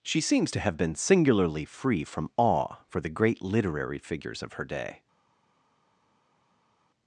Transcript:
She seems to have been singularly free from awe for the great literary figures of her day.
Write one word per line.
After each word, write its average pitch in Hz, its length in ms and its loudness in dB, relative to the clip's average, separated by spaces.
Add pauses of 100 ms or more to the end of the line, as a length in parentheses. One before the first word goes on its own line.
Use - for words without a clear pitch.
She - 180 0
seems 269 300 2
to 104 80 -4
have 82 180 -2
been 82 180 0
singularly 98 680 4
free 101 380 -2
from 80 340 -6
awe 95 400 2 (100)
for 90 120 -4
the 80 100 -6
great 110 320 0
literary 76 560 -2
figures 64 440 -10
of - 120 -12
her 76 100 -10
day. 67 380 -8 (2000)